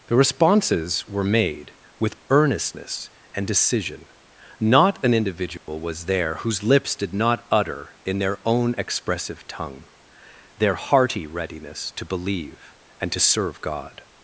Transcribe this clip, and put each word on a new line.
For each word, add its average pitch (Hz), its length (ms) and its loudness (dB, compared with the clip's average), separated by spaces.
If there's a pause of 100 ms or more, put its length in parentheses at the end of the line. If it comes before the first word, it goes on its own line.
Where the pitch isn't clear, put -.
The 120 80 2
responses 135 920 2
were 98 160 -2
made 95 500 0 (260)
with 110 180 -2 (120)
earnestness - 800 0 (240)
and 98 140 -2
decision. 92 600 -2 (520)
Not 139 460 6
an 120 80 6
individual 90 680 -2
was 82 240 -6
there 87 300 0
whose 107 280 -4
lips 135 320 2
did 90 180 -6
not 113 380 -2
utter, 80 440 -2 (100)
in 98 140 -2
their 98 260 -2
own 120 300 0
expressive - 720 -6
tongue, 76 400 -12 (720)
their 101 160 2
hearty 120 520 2
readiness 78 680 -10
to - 120 -10
believe 87 720 -6 (240)
and 90 120 -4
to 92 80 -6
serve 92 420 0
God." 73 400 -8 (220)